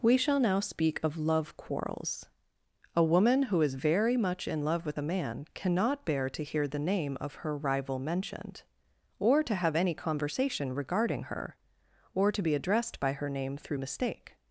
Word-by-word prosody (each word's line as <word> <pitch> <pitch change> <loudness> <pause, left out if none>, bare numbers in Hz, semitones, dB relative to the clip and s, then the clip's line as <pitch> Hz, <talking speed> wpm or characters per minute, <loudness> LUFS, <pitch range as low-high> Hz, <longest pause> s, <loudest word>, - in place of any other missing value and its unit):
We 240 +3 +7
shall 280 +2 +3
now 200 -7 +4
speak 160 -6 0
of 155 -1 0
love 160 -1 0
quarrels. - - -5 0.7
A 170 - +6
woman 210 +12 +5
who 190 -10 +2
is 145 -3 +2
very 185 - +3
much 185 -5 0
in 150 - -1
love 165 +3 0
with 150 -2 -4
a 145 - -2
man 150 -6 -3
cannot 215 +10 +1
bear 135 -4 0
to 150 - -5
hear 145 0 0
the 145 +2 -4
name 150 -4 0
of 145 - -6
her 150 -1 -4
rival 135 -2 -1
mentioned, 170 +8 -5 0.6
or 280 +7 +5
to 225 -7 -1
have 165 -3 +1
any 175 0 +2
conversation 150 - -1
regarding 175 - -1
her, - - -7 0.6
or 200 +2 +4
to 205 - -2
be 160 -5 +2
addressed 205 +11 0
by 135 -1 +2
her 145 +1 -4
name 135 0 -3
through 145 -1 -5
mistake. 140 - -4
160 Hz, 180 wpm, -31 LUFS, 145-200 Hz, 0.7 s, We